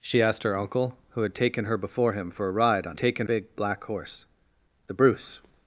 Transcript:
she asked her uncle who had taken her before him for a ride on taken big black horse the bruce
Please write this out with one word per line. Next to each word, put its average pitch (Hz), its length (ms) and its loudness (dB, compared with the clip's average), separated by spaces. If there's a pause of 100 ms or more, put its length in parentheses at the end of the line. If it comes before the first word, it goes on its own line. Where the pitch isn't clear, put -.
she - 200 2
asked 110 200 2
her 101 160 0
uncle 123 400 -2 (120)
who 120 120 -6
had 104 140 -2
taken 123 300 0
her 110 120 -2
before 107 360 0
him 92 180 -6
for 101 160 -4
a 92 40 -2
ride 104 360 2
on 80 100 -10
taken 123 300 0
big 110 340 -2
black 101 300 -4
horse - 420 -10 (600)
the - 60 -10
bruce 117 480 2 (260)